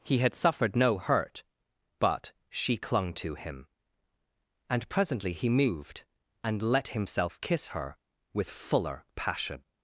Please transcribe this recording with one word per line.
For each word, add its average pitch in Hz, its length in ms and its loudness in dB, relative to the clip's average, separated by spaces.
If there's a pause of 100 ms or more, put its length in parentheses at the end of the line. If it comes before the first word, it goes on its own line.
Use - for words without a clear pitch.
He 131 160 2
had 123 160 2
suffered 120 400 2
no 120 220 4
hurt, - 460 -2 (560)
but - 340 2 (160)
she - 280 0
clung 95 380 0
to 80 200 -6
him; 69 340 -10 (1000)
and 120 180 0
presently 113 460 0
he 117 160 0
moved 117 540 0 (380)
and 107 200 -2
let 123 340 0
himself 95 460 0
kiss - 340 -2
her 69 220 -6 (340)
with 104 180 0
fuller 78 540 -2 (100)
passion. - 500 -6 (200)